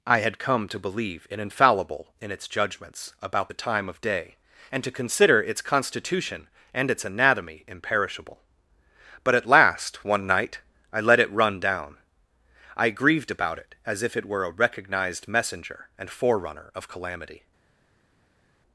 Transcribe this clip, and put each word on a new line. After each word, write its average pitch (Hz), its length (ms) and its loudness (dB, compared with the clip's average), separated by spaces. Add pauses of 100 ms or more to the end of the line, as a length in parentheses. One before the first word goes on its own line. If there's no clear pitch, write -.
I 120 160 4
had 110 180 -2
come 117 300 0
to 104 100 -8
believe 95 500 -6
it 101 100 -8
infallible 101 800 2
in 104 120 -10
its - 160 -10
judgments - 720 -6
about 98 300 -4
the - 60 -14
time 104 340 -4
of 87 120 -14
day, 95 360 -4 (340)
and 131 140 -4
to 123 80 -8
consider 127 500 4
its 107 200 -4
constitution 127 840 -4 (260)
and 131 160 0
its 110 160 -2
anatomy 98 600 2
imperishable. 98 720 -4 (840)
But 123 100 4
at 117 140 0
last, 127 560 4
one 101 220 2
night, 95 340 0 (320)
I 110 80 -2
let 117 200 6
it 107 120 2
run 101 280 2
down. 87 360 -4 (800)
I 117 140 2
grieved 135 400 0
about 87 280 -4
it - 160 -20 (120)
as 107 160 -4
if 120 160 -2
it 104 80 -6
were 101 180 -2
a 87 80 -4
recognized 95 760 -2
messenger 104 600 -4 (100)
and 95 120 -12
forerunner 87 640 -2
of 92 140 -10
calamity. 87 580 -10 (1300)